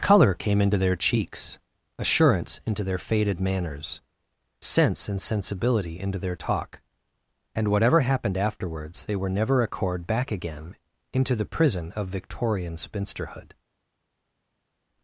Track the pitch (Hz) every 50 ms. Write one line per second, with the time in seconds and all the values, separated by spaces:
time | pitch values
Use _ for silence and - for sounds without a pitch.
0 | - - 202 202 143 101 87 - - 104 101 101 101 101 104 95 95 92 92 87
1 | - - - 117 98 - - - - - - - _ _ _ _ _ _ _ -
2 | 120 - - - 165 143 107 90 - - - - - 117 107 - 98 92 92 90
3 | - - 113 107 107 101 95 85 92 95 95 95 87 80 73 73 78 - - -
4 | _ _ _ _ _ _ _ _ _ _ _ _ - - - - 160 117 92 -
5 | - - 101 95 - - 110 104 95 - 104 92 113 123 123 107 90 82 82 90
6 | 98 98 92 92 90 92 90 - - - 104 85 82 - - - _ _ _ _
7 | _ _ _ _ _ _ _ _ _ _ _ 110 107 104 101 101 110 120 151 165
8 | 131 127 135 127 - 107 92 92 98 107 - _ - 85 80 78 76 78 - -
9 | - - 104 95 95 95 92 101 110 110 135 127 117 - - - 104 92 90 90
10 | 87 - 110 120 127 - 110 87 95 85 78 76 78 82 92 _ _ _ _ _
11 | _ _ - 131 131 - 127 107 104 - - - 165 143 101 87 82 82 - 107
12 | 101 92 95 95 - _ - - 120 117 107 95 87 85 85 85 - - - 101
13 | 98 - - - 92 - - 80 - - - _ _ _ _ _ _ _ _ _
14 | _ _ _ _ _ _ _ _ _ _ _ _ _ _ _ _ _ _ _ _